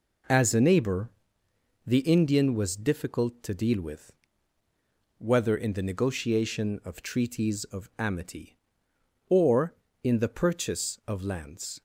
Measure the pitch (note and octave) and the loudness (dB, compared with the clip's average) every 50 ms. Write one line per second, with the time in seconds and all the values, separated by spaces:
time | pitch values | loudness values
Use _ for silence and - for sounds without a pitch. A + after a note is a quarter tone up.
0 | _ _ _ _ _ - B2+ C3 B2+ A2+ - A2+ B2 E3 F#3+ E3+ A2+ G2 F#2 F#2 | _ _ _ _ _ 2 2 4 4 4 4 6 6 6 6 4 4 2 -2 -2
1 | A2 - _ _ _ _ _ _ _ _ _ _ _ _ _ _ _ - A#2+ C3+ | -4 -6 _ _ _ _ _ _ _ _ _ _ _ _ _ _ _ 2 2 2
2 | C3+ E3 E3 F3 E3+ C#3 C#3+ C#3+ C#3 C#3 B2 G#2+ G#2 F#2 F#2 G#2 G#2+ C#3 D3+ - | 4 4 4 4 4 4 4 2 4 2 2 0 -2 -2 -4 -4 -2 -2 -2 -2
3 | - C3+ - - A#2+ A#2+ A#2+ _ - - G2+ F2 A2 A#2 A#2+ G2 E2 D2+ D2+ - | -4 -4 -2 -2 -2 -2 -4 _ -8 -8 -4 -2 0 0 0 0 -2 -8 -10 -12
4 | - - _ _ _ _ _ _ _ _ _ _ _ _ _ _ _ _ _ _ | -16 -20 _ _ _ _ _ _ _ _ _ _ _ _ _ _ _ _ _ _
5 | _ _ _ _ A2+ G#2+ B2 B2 G#2 A#2 G#2+ - - G#2+ F#2+ G2 F#2+ F#2+ F2+ - | _ _ _ _ -2 2 2 2 2 2 0 0 0 -4 -4 -2 -4 -4 -2 -2
6 | B2 C3+ C3 - - A#2 A2 A2 A2+ A2 - - G#2+ G#2 G#2 F#2+ _ F2+ - - | -2 -2 -2 -4 -2 0 0 0 0 -2 -4 -4 -4 -4 -4 -6 _ -12 -14 -12
7 | - - - B2+ A#2+ A#2 - - A2 G#2+ G#2 G#2 - - - G2 G2+ - _ - | -14 -6 -2 -2 -2 -2 -2 -2 -2 -2 -2 -4 -8 -10 -12 -12 -12 -12 _ -6
8 | A2 G#2+ F#2+ E2+ E2+ - - D#2+ D#2+ - _ _ _ _ _ _ _ _ _ _ | -4 -4 -4 -6 -8 -10 -14 -16 -16 -18 _ _ _ _ _ _ _ _ _ _
9 | _ _ _ _ _ _ F#3 F#3 E3+ C#3 A2+ B2 D#3 E3+ _ _ _ _ _ _ | _ _ _ _ _ _ 2 4 4 4 4 2 2 -2 _ _ _ _ _ _
10 | - B2+ A#2+ A2 A#2 A2 - - E3+ F3 E3+ F3 - - F2+ - - - - _ | 0 0 2 2 0 -2 -2 0 0 0 0 -2 -6 -6 -4 -6 -6 -8 -10 _
11 | _ - G#2+ F#2+ F#2 G2 F#2+ E2+ D2+ C#2+ E2 F#2+ - - - - | _ -8 -8 -6 -4 -6 -6 -8 -10 -14 -16 -14 -14 -14 -12 -12